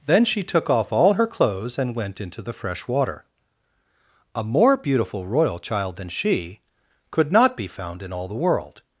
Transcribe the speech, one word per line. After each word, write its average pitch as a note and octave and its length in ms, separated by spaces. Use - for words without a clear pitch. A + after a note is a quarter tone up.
Then G3 200
she G#3 180
took - 260
off A#2 220
all D3 220
her A3 140
clothes A2+ 500
and B2 180
went G2+ 240
into F#2+ 220
the A2+ 120
fresh - 340
water. A#2+ 380
A A2+ 100
more F3+ 340
beautiful A#2 500
royal A2 320
child G2 380
than F2+ 120
she G2+ 520
could D3+ 200
not B3 260
be G2 100
found F2 340
in F#2 120
all F2+ 140
the F#2+ 60
world. A2+ 480